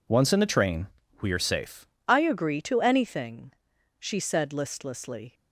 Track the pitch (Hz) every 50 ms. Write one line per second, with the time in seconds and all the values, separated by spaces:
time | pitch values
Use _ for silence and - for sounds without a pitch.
0 | _ _ 110 120 135 - 202 196 208 208 - - 101 95 85 80 98 - _ _
1 | _ _ _ _ - 98 90 87 - - 95 78 - - - - - _ _ _
2 | _ - 240 285 320 330 254 170 175 156 147 151 - - 262 233 - 240 254 269
3 | 240 - - 156 123 113 117 117 - 131 _ _ _ _ _ _ _ _ _ _
4 | - - - 190 - - - 165 151 143 147 147 143 - - - - 135 123 -
5 | - - 120 107 107 117 _ _ _ _